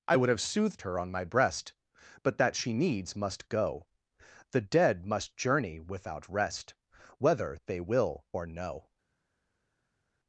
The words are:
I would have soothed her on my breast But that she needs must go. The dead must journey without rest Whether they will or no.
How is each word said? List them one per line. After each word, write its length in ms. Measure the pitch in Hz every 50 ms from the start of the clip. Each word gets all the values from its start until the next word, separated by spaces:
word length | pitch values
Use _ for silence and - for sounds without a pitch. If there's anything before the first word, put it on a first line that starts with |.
| _
I 100 | - 135
would 120 | 135 123 123
have 120 | 120 104
soothed 400 | - - - 208 214 214 - -
her 160 | - 98 90
on 140 | 90 90 90
my 140 | 92 92 92
breast 480 | 82 113 123 131 98 - - - - _ _ _ _ _ _ - - - -
But 160 | _ 139 110
that 180 | - 131 117 -
she 160 | - - 127
needs 440 | 110 117 170 190 127 95 92 - -
must 340 | 101 101 98 - - - _
go. 380 | 113 107 101 82 65 73 - _ _ _ _ _ _ _ - - - - - _
The 100 | - 127
dead 420 | 104 - - 160 180 139 104 87 87
must 320 | 98 107 101 - - _
journey 440 | - - 127 135 151 120 87 78 80
without 500 | 80 85 98 92 - - 78 76 - -
rest 460 | 87 101 101 85 - - - - - _ _ _ _ - - - -
Whether 400 | _ 113 151 170 107 98 71 69 - _
they 140 | - 98 87
will 480 | 87 87 117 131 110 82 71 76 _ _
or 140 | - 92 87
no. 460 | 82 80 85 90 87 69 - _ _ _ _ _ _ _ _ _ _ _ _ _ _ _ _ _ _ _ _ _ _ _ _ _ _ _ _ _